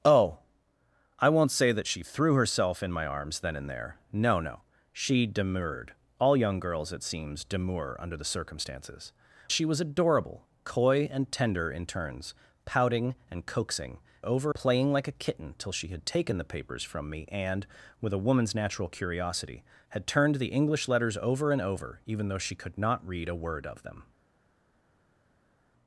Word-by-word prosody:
Oh! - - +8 0.8
I 135 - +8
won't 155 -2 +6
say 130 -3 +6
that 110 -3 -1
she 90 - -1
threw 150 - +3
herself 105 -8 +3
in 100 -3 -3
my 80 -2 -2
arms 75 +2 -4
then 85 -4 -2
and 70 0 -7
there. 65 - -8
No, 110 -1 +4
no! 80 -5 -7 0.3
She 125 -3 +3
demurred. 95 -5 -3 0.3
All 135 +3 +7
young 105 -7 +3
girls, 85 -4 -3
it - - -8
seems, 80 0 -5
demur 90 -3 -3
under 85 -1 -8
the 75 - -10
circumstances; - - -6 0.4
she 165 - +4
was 155 +1 +1
adorable, 170 0 +2 0.2
coy 135 +4 +4
and 135 -1 -2
tender 105 -12 0
in 85 +2 -7
turns, - - -7 0.3
pouting 125 0 +2 0.2
and 85 -1 -9
coaxing, 65 -1 -3 0.2
over 135 +5 0
playing 130 +1 +3
like 140 +1 +1
a 145 - -11
kitten - - -5
till - - -7
she - - -3
had 85 -4 -10
taken 170 - 0
the 85 - -7
papers - - -6
from 75 - -8
me 75 0 -9
and, 100 0 -3 0.3
with 110 -3 -3
a 95 -1 -1
woman's 120 -4 +4
natural 105 -3 -2
curiosity, 90 -1 -4 0.2
had - - -7
turned 145 0 +5
the 125 -5 -2
English 150 +2 +3
letters 120 -4 +2
over 130 +7 +1
and 140 -2 +3
over, 95 -2 -5
even 105 -2 -3
though 95 - -2
she 95 +1 -3
could 90 0 -12
not 110 -1 +1
read 85 -2 -6
a 85 - -3
word 80 -4 -6
of - - -12
them. - - -15
105 Hz, 175 wpm, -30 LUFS, 85-130 Hz, 0.8 s, Oh